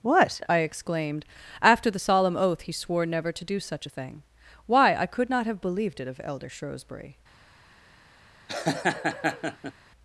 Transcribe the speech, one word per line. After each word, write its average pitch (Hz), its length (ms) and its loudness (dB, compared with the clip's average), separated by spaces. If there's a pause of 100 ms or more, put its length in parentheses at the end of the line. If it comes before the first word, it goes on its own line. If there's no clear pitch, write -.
"What!" 302 480 4
I 170 100 4
exclaimed, 156 640 -4 (360)
"After 226 300 6
the 185 80 -6
solemn 185 400 4
oath 185 240 2
he - 100 -12
swore 170 340 -2
never 165 260 -2
to 165 140 -12
do 196 140 -4
such 156 280 -10
a 143 40 -14
thing? 135 360 -12 (440)
Why, 240 280 6
I 180 120 0
could 247 220 -2
not 247 180 0
have 214 140 -4
believed 185 400 -4
it 127 60 -6
of 131 160 -10
Elder 135 260 -8
Shrewsbury!" 135 720 -12 (2750)